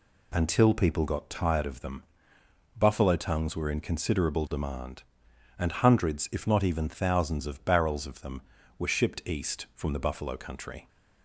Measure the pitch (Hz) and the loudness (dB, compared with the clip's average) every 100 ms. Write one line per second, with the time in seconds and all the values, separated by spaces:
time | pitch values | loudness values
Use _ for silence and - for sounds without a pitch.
0 | _ _ _ 87 80 - 110 110 87 82 | _ _ _ 0 2 6 6 6 2 2
1 | 73 73 - - 85 80 73 69 69 67 | 0 -2 -4 -4 0 0 -2 -8 -10 -10
2 | - _ _ _ _ _ _ - 104 - | -14 _ _ _ _ _ _ 2 2 4
3 | 98 85 - 78 80 80 76 76 - 82 | 4 4 0 -2 -2 -2 -2 -4 -4 -4
4 | - 98 82 76 78 76 71 65 64 65 | 0 2 2 0 -2 -4 -4 -6 -10 -14
5 | _ _ _ _ _ - 87 - 123 120 | _ _ _ _ _ -6 -4 4 6 6
6 | 82 73 - - - 107 95 80 78 - | 2 -2 -6 -4 2 2 2 0 -4 -2
7 | 92 90 76 78 73 71 - 87 80 73 | 0 2 0 -2 -4 -6 2 2 2 -4
8 | 65 67 67 65 - _ - _ 85 - | -8 -12 -10 -12 -12 _ -20 _ -4 0
9 | 110 - - 78 - - - - 80 69 | 0 -2 -6 -6 -6 -10 -14 -6 -4 -2
10 | 73 71 69 64 - 67 - 67 - _ | -2 -4 -8 -8 -10 -12 -12 -14 -18 _
11 | _ _ | _ _